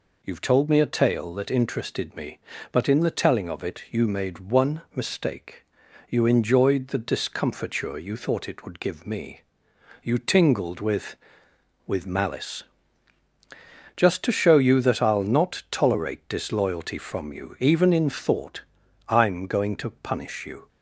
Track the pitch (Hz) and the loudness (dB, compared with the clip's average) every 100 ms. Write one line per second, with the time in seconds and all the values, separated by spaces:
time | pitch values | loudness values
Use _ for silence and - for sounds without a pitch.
0 | _ _ - 87 - 131 147 151 147 - | _ _ -12 -8 2 2 4 2 2 2
1 | 123 82 85 90 101 123 120 - - - | 2 2 -6 -8 -2 0 0 -2 -6 -6
2 | 82 - 76 - - - - 127 120 143 | -8 -8 -12 -14 -20 -18 -2 0 2 2
3 | 165 - 165 117 87 80 90 - - 113 | 2 2 2 2 -2 -6 -6 -8 -6 0
4 | 113 98 95 87 92 131 135 156 - - | 0 0 -4 -8 0 2 2 -4 -8 -8
5 | - - - - - - _ _ _ - | -8 -6 -6 -6 -18 -20 _ _ _ -20
6 | _ 120 117 120 107 123 131 139 131 127 | _ 2 4 4 4 4 4 2 -2 -6
7 | 113 - - - 135 - - - 76 71 | -2 -4 -4 -4 -4 -4 -8 -6 -8 -8
8 | 90 110 - 107 - 90 - 87 - 78 | -8 -8 -4 -4 -6 -12 -14 -8 -8 -6
9 | - 104 71 - _ _ _ _ _ - | -8 -8 -8 -16 _ _ _ _ _ -12
10 | - 120 - 190 165 110 87 90 107 101 | -4 -2 2 4 6 4 -2 -4 -2 -2
11 | - - _ _ _ _ _ _ - 98 | -4 -18 _ _ _ _ _ _ -4 -4
12 | 82 95 95 65 - - - _ _ _ | -2 -2 -2 -4 -12 -14 -16 _ _ _
13 | _ _ _ _ _ - - - - - | _ _ _ _ _ -20 -20 -20 -20 2
14 | 175 - - - 180 156 131 131 123 113 | 2 4 -4 2 6 6 6 4 4 2
15 | 117 104 98 131 180 - _ - 139 95 | 2 2 2 2 0 -6 _ 0 2 2
16 | 76 67 _ 92 - 110 98 85 - 80 | -2 -8 _ -8 -4 -2 -2 -2 -8 -10
17 | - 92 76 71 67 - 135 160 180 165 | -8 -8 -8 -10 -14 0 2 4 4 4
18 | 151 - - 85 69 - _ _ _ _ | 0 -2 -2 -2 -4 -16 _ _ _ _
19 | - 113 110 90 92 104 101 101 113 _ | 0 2 2 0 -2 -2 0 -4 -8 _
20 | - 87 - - - 65 - _ | -6 -6 -6 -12 -12 -16 -18 _